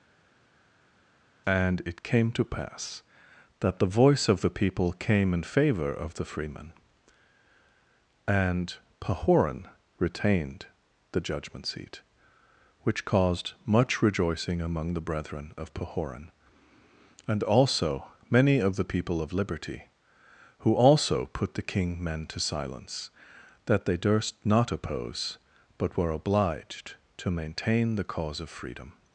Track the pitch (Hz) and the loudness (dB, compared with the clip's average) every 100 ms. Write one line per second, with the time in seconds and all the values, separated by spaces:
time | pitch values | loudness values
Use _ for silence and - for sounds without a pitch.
0 | _ _ _ _ _ _ _ _ _ _ | _ _ _ _ _ _ _ _ _ _
1 | _ _ _ _ - 95 92 90 - - | _ _ _ _ 2 4 4 0 -4 -10
2 | - 120 113 117 117 - 69 - - - | 2 4 4 0 -2 -2 -6 -10 -12 -12
3 | _ _ - - _ _ 101 - 98 104 | _ _ -20 -20 _ _ -2 2 2 6
4 | 135 143 - 95 90 - 95 - 90 - | 6 6 2 2 2 2 0 2 0 0
5 | - 104 95 87 - - 151 98 71 - | 2 2 4 0 0 2 2 0 -2 -4
6 | 82 - 90 - 76 67 80 - _ _ | -8 -8 -8 -6 -8 -10 -18 -20 _ _
7 | _ _ _ _ _ _ _ _ _ _ | _ _ _ _ _ _ _ _ _ _
8 | _ _ - 98 92 90 87 - _ _ | _ _ 0 2 2 0 -4 -10 _ _
9 | - - - 170 80 64 98 _ _ _ | -6 -2 2 2 2 -2 -14 _ _ _
10 | 87 - 107 95 69 69 - _ _ _ | -2 0 2 2 0 -10 -20 _ _ _
11 | _ 92 85 73 - 67 - - - - | _ -4 -4 -6 -8 -12 -10 -12 -16 -20
12 | _ _ _ _ _ _ _ _ - - | _ _ _ _ _ _ _ _ -4 -4
13 | - 101 90 87 - - - 107 127 - | 0 2 4 0 -6 -12 2 2 2 2
14 | 110 98 85 80 - 87 82 82 82 85 | 2 2 0 0 -4 -4 -2 -2 -2 -4
15 | 82 78 78 76 73 - 80 - 87 - | -4 -6 -6 -12 -12 -12 -12 -8 -6 -6
16 | 76 62 80 _ _ _ _ _ _ _ | -6 -10 -18 _ _ _ _ _ _ _
17 | _ - - 104 101 110 131 - 80 67 | _ -14 -4 -2 4 4 4 2 -2 -2
18 | - _ _ 120 139 139 98 95 90 90 | -8 _ _ 4 6 4 2 0 -2 -2
19 | 85 82 76 90 101 80 - 64 - _ | -2 -2 -2 -2 -2 -6 -8 -12 -14 _
20 | _ _ _ - - _ 117 104 127 147 | _ _ _ -20 -20 _ 0 6 6 6
21 | - 67 64 - 98 - - 101 87 85 | 2 -2 -4 -4 -4 -4 -4 -2 -2 -2
22 | 85 78 78 - - 78 67 64 - - | -6 -6 -8 -6 -6 -4 -6 -10 -12 -14
23 | - _ - - - _ - 104 - 87 | -14 _ -20 -20 -20 _ 0 0 2 0
24 | 104 107 - _ 107 107 120 80 - 69 | 2 2 0 _ 2 2 2 -4 -4 -6
25 | 60 - - - _ _ _ _ 92 - | -6 -8 -10 -12 _ _ _ _ -2 0
26 | 85 78 101 104 92 76 - - - - | -2 -2 0 2 2 -2 -10 -16 -14 -18
27 | _ - 98 85 78 82 - 113 113 107 | _ -8 -4 -4 -4 -6 0 0 0 -2
28 | 90 - 78 76 78 - 67 60 67 - | -4 -4 -6 -6 -12 -12 -12 -12 -16 -20
29 | _ | _